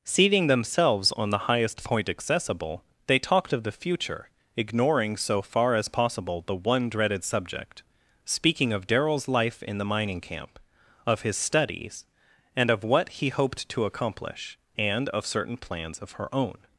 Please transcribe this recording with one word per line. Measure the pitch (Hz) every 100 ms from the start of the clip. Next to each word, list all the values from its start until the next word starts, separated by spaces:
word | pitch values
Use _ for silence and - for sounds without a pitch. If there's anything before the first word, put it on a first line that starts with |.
Seating | - - 196 196 160
themselves | 127 110 - 165 104 95
on | - 104
the | 104
highest | - 120 113 -
point | - 117 101
accessible, | 85 - 165 - 90 80 80 _ _
they | - 131
talked | - 185 -
of | 131
the | 107
future, | - 175 180 - 80 - _ _ -
ignoring | 107 117 135 143 107
so | 104 - 104
far | - 113 120
as | 113 -
possible | - 117 - 90 87
the | 85
one | 95 101 127 120
dreaded | 110 107 98
subject, | - 110 90 - - - _ _ _ _
speaking | - - 165 160 127
of | 104 92
Darrell's | 117 156 147 -
life | 127 117 -
in | - 101
the |
mining | 101 107 104 90
camp, | - 80 69 - _ _ _ _ -
of | 110
his | 113 -
studies, | - 156 147 85 - - - _ _ _ _ -
and | 120
of | 110
what | 110 143 -
he | - 139
hoped | - 135 - -
to | - 104
accomplish, | - 120 - - - - - _ -
and | 104 107 139
of | 104 -
certain | 110 - 120
plans | - 87 80 80
of | 98
her | - -
own. | 135 123 - _